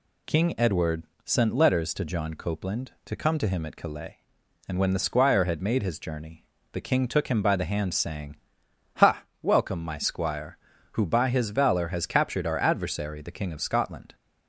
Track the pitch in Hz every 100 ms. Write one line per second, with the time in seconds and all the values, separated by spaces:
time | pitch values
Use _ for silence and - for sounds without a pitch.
0 | _ _ - 156 170 - 117 92 85 82
1 | - _ - - 113 120 156 87 80 -
2 | 82 85 80 78 87 80 92 110 131 _
3 | - 107 156 160 104 92 78 - 80 76
4 | 82 - _ _ _ _ - 90 95 92
5 | - 127 135 113 87 80 95 123 98 80
6 | - 76 80 82 _ _ _ 92 - 127
7 | 127 151 - 117 101 98 87 104 98 -
8 | 82 76 71 71 _ _ _ _ _ -
9 | 196 - _ _ 165 185 - 90 82 76
10 | - - 80 76 78 - _ _ _ -
11 | 92 117 127 127 107 110 139 90 85 90
12 | - 143 151 95 82 80 135 127 87 -
13 | 76 76 76 - 95 78 - 117 - 78
14 | - - _ _